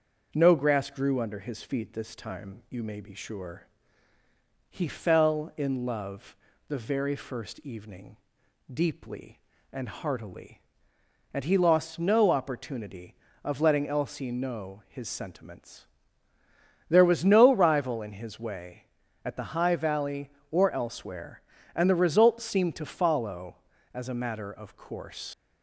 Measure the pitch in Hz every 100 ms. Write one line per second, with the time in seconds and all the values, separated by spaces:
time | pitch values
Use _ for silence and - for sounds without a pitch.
0 | _ _ _ 151 170 156 147 143 - -
1 | 139 131 113 101 98 110 - 127 92 113
2 | 110 - 113 98 104 95 _ 123 110 104
3 | 101 - - 104 90 85 _ _ _ _
4 | _ _ _ _ _ _ _ - 165 -
5 | - 160 156 156 151 - 139 131 123 110
6 | 101 98 - _ _ _ _ 139 113 139
7 | 139 139 - 123 104 - 143 113 107 95
8 | 107 107 _ _ _ _ - 123 170 -
9 | - 107 - - _ _ _ 135 120 -
10 | 156 127 107 101 101 - _ _ _ _
11 | _ _ _ 139 139 190 175 156 - -
12 | 170 226 202 143 127 123 - 131 104 90
13 | 90 _ _ _ 139 135 156 147 143 147
14 | 139 - 127 123 131 117 95 98 _ -
15 | 117 - 98 - 85 87 - - _ _
16 | _ _ _ _ _ _ _ _ _ 175
17 | 180 160 180 214 254 220 170 151 127 113
18 | 104 101 113 - 113 95 90 87 _ _
19 | _ _ 123 123 110 160 175 170 156 151
20 | 143 143 139 _ _ 170 196 135 120 -
21 | 98 90 - - _ - - 143 185 175
22 | 175 156 226 226 - 190 180 - 151 -
23 | 175 147 110 90 90 - _ _ _ 123
24 | 123 120 123 107 101 - 104 - - 104
25 | 85 - - - _ _